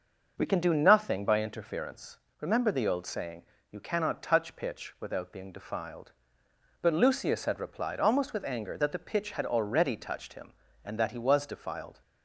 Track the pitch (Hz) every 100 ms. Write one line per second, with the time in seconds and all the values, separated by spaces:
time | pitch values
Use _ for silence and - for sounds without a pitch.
0 | _ _ _ - 151 185 175 156 160 208
1 | - 98 101 107 107 110 - 87 78 -
2 | - - _ _ 156 233 233 139 104 90
3 | 90 110 85 85 _ _ _ 107 - 170
4 | 160 117 - 160 160 - 92 80 - _
5 | 104 98 92 98 95 92 - 95 82 82
6 | - _ _ _ _ _ _ _ 170 160
7 | 254 262 160 110 - 101 92 - 82 90
8 | 180 262 269 208 160 120 95 82 147 160
9 | - 208 208 - 131 117 104 131 160 110
10 | - - - - - _ _ _ - 110
11 | 110 117 120 143 143 98 - 82 80 -
12 | _ _